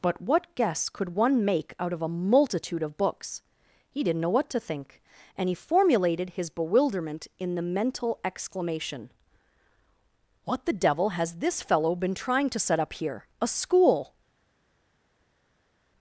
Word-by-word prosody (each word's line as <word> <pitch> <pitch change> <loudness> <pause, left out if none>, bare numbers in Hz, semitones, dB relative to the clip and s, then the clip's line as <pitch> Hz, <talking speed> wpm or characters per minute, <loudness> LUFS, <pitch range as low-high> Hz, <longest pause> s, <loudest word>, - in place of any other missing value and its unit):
But 175 0 0
what 335 - +1
guess 210 -11 0
could 180 -3 -6
one 235 +1 +4
make 170 -6 0
out 175 0 -2
of 170 - -6
a 160 - -1
multitude 175 - +2
of 150 -1 -6
books? 200 -1 -2 0.5
He 290 +2 -3
didn't 165 -7 0
know 165 - 0
what 250 +9 +2
to 245 - -1
think; 150 - -9 0.4
and 185 - -1
he 180 - +1
formulated 185 - +3
his 175 -1 -5
bewilderment 165 - 0
in 180 -1 -4
the 175 - -2
mental 225 +7 -2
exclamation: 175 -3 -5 1.3
"What - - -4
the 340 - +1
devil 180 0 +2
has 170 -3 -2
this 335 - -2
fellow 160 +2 +2
been 185 +1 -2
trying 260 +6 +1
to 230 - -4
set 165 -7 +2
up 155 - -2
here - - -6
a - - +1
school?" 365 0 +4
185 Hz, 155 wpm, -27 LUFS, 170-240 Hz, 1.3 s, one